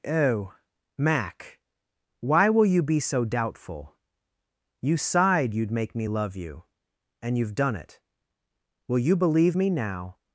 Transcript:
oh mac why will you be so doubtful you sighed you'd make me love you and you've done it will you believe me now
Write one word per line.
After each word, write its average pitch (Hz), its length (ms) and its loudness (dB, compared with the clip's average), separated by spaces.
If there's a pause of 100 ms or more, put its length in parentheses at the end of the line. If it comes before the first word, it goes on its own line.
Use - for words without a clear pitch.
oh 131 480 0 (420)
mac 139 640 -2 (600)
why 160 280 4
will 220 160 4
you 185 160 4
be 151 180 0
so 131 240 -2
doubtful 104 760 -6 (840)
you 151 160 0
sighed 175 560 0
you'd 107 160 -2
make 113 240 -4
me 110 140 -4
love 107 320 -4
you 80 260 -10 (580)
and 123 160 -2
you've 107 180 -2
done 135 200 0
it - 240 -12 (880)
will 123 120 0
you 156 180 2
believe 165 400 2
me 190 160 0
now 95 480 -4 (160)